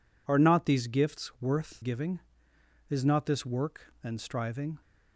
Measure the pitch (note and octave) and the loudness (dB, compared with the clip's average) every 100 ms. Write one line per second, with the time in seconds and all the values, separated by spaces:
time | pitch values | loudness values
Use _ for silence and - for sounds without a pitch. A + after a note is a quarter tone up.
0 | _ _ - C#3+ D#3+ E3+ - C3+ A#2+ C3 | _ _ 0 4 6 6 4 0 0 0
1 | D3 - - _ B2+ D3 D3+ - A2+ A#2+ | 0 -2 -14 _ -2 -2 -4 -10 -6 -4
2 | D#3+ F3+ _ _ _ _ _ _ _ C#3 | -6 -6 _ _ _ _ _ _ _ 0
3 | C3+ D3 D3+ C#3 B2+ B2 D3+ - - _ | 4 2 2 -2 -2 -2 -4 -6 -20 _
4 | A#2 A2+ - B2+ A#2 A#2 D3 D#3 _ _ | -8 -8 -6 -4 -4 -4 -8 -8 _ _
5 | _ | _